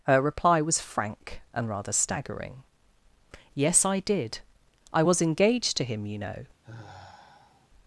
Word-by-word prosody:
Her 135 -1 +6
reply 160 +3 +2
was 160 +1 +2
frank 105 0 -8
and 115 -1 -5
rather 100 -1 -7
staggering. 130 +1 -2 0.9
"Yes, 155 +7 +5
I 195 0 0
did. 190 - -3 0.5
I 160 - +3
was 175 +2 +3
engaged 200 +9 +2
to 150 - +1
him, 110 -5 -7
you 105 0 -9
know." 105 +5 -10
150 Hz, 130 wpm, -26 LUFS, 115-175 Hz, 0.9 s, Her